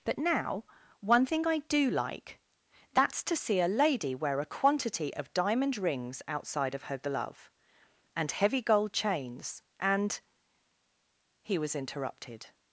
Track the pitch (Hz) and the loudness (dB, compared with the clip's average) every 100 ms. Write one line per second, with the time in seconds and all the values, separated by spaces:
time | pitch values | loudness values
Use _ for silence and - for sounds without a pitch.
0 | - - 330 254 - 202 - - - _ | -4 -2 0 0 -2 -6 -8 -20 -20 _
1 | 202 240 262 320 320 320 - 294 277 156 | 4 4 6 2 0 0 0 2 2 0
2 | 120 - - - _ _ _ - _ - | -2 -8 -14 -20 _ _ _ -20 _ 2
3 | 233 - - 339 - 190 175 214 311 262 | 2 0 -4 -4 0 2 2 4 2 2
4 | 139 131 147 139 151 - 277 294 226 - | -2 -2 0 0 -4 2 4 4 -2 -4
5 | 147 - 143 - 185 240 277 233 185 135 | -4 -4 -4 0 2 2 0 0 0 0
6 | 123 131 - 151 - 147 135 139 - 135 | -4 -10 -6 -6 -4 -2 -2 -2 -6 -4
7 | 143 135 110 - - _ _ _ _ _ | -2 -2 -4 -8 -20 _ _ _ _ _
8 | _ - 151 - 208 262 226 214 214 - | _ -4 -4 2 2 2 4 4 4 0
9 | 214 165 127 123 139 - _ _ 196 196 | 0 -2 -4 -8 -12 -14 _ _ 0 2
10 | 202 - _ _ _ _ _ _ _ _ | 0 -4 _ _ _ _ _ _ _ _
11 | _ _ _ _ - 180 151 147 135 143 | _ _ _ _ -4 -2 0 -4 -6 -6
12 | 131 - - 113 - _ _ | -6 -8 -16 -14 -16 _ _